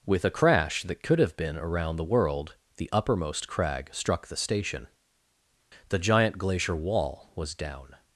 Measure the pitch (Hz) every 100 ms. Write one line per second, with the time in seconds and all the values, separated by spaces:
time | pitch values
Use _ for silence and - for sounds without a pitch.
0 | - 95 95 - 160 120 78 - 90 -
1 | - 165 107 - 80 76 82 85 80 80
2 | 82 120 82 71 73 - _ - - 107
3 | - 104 76 - - - 80 67 69 -
4 | - 87 - 82 - 104 98 65 62 _
5 | _ _ _ _ _ _ _ - _ 98
6 | 92 110 110 92 95 92 - 82 82 107
7 | 71 - - - 80 - 76 69 67 -
8 | _